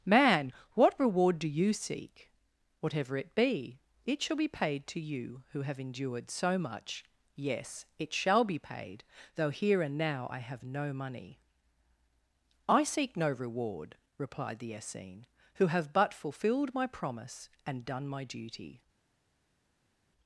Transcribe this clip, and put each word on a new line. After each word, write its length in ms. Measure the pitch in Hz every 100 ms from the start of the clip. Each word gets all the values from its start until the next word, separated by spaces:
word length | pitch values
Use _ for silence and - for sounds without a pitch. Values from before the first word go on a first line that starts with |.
"Man, 460 | - 226 277 170 135 - -
what 260 | - 311 -
reward 380 | 254 180 180 170
do 100 | 160
you 260 | 147 202
seek? 580 | 208 - - - - - _ _ _ _ _
Whatever 360 | 156 151 127 135
it 180 | -
be 460 | - 262 190 117 123 _ _
it 160 | - 294
shall 180 | - 302
be 100 | 302
paid 400 | - 165 143 -
to 120 | 170
you 440 | 151 139 117 123 -
who 100 | 147
have 180 | 139 135
endured 520 | 131 127 135 120 117
so 260 | - 180 185
much. 480 | 147 104 - - _ _ _
Yes, 500 | - 139 117 - - - _
it 120 | 156
shall 320 | - 185 214
be 140 | 220 151
paid, 460 | - 120 101 98 - - -
though 160 | - 151
here 320 | 135 208 196
and 160 | 147 147
now 280 | 160 139 123
I 80 | 131
have 240 | 117 123
no 300 | 127 139 147
money." 480 | 135 131 123 92 - _ _ _ _ _ _ _ _ _ _ _ _ -
"I 160 | 233
seek 320 | 302 - 269 180
no 140 | 156
reward," 680 | 123 123 117 117 87 - - _ -
replied 440 | 139 - 117 113
the 120 | 117
Essene, 540 | 107 - - 95 95 120 _ _
"who 120 | - 185
have 260 | 175 151
but 220 | 190 202
fulfilled 580 | - 156 - 214 262 285
my 140 | 254 254
promise 640 | - 151 117 113 - - _ -
and 180 | 131
done 220 | 120 131 139
my 160 | 139
duty." 600 | 131 120 113 - 78 69 _ _ _ _ _ _ _ _ _ _ _ _ _ _